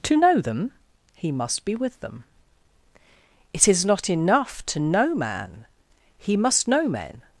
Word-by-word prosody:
To 305 Hz, -, +2 dB
know 345 Hz, -, +5 dB
them 175 Hz, -, -5 dB, 0.4 s
he 165 Hz, -, -6 dB
must 125 Hz, -3 st, -4 dB
be 200 Hz, +2 st, -3 dB
with 255 Hz, +1 st, -6 dB
them. -, -, -14 dB, 1.3 s
It -, -, +6 dB
is 190 Hz, -2 st, +4 dB
not 205 Hz, -1 st, +1 dB
enough 190 Hz, +11 st, +1 dB
to 155 Hz, -, -3 dB
know 200 Hz, -, +1 dB
man, -, -, -7 dB, 0.5 s
he 205 Hz, 0 st, -2 dB
must 250 Hz, +4 st, +3 dB
know 290 Hz, +6 st, +2 dB
men. -, -, -7 dB
205 Hz, 155 wpm, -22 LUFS, 175-260 Hz, 1.3 s, It